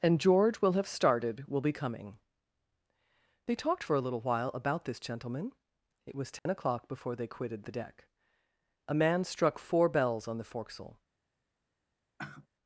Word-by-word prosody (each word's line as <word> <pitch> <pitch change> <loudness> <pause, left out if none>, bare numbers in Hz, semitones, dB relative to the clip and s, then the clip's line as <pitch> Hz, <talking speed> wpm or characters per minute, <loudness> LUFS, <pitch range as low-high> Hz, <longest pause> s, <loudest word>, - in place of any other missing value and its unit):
'And 170 -1 +6
George 190 +7 +6
will 195 -2 +5
have 195 +1 +1
started 120 - +2
will 140 0 -1
be 150 +1 +2
coming.' 115 -7 -7 1.3
They 240 - 0
talked 335 +8 -1
for 150 - +1
a 135 - +3
little 125 -2 -3
while 120 +1 0
about 140 +7 -2
this 130 -4 -6
gentleman. 125 - -6 0.5
It - - -14
was 135 -2 -6
ten 165 - -7
o'clock 125 -11 -2
before 130 -2 -6
they 120 -2 -6
quitted 115 -5 -8
the - - -11
deck. - - -10 0.8
A 145 - -2
man 160 +4 +4
struck 165 -3 +1
four 170 -1 +3
bells 120 -8 +1
on 115 0 -5
the 115 - -7
forecastle. 115 0 -11
135 Hz, 160 wpm, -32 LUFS, 120-170 Hz, 1.3 s, And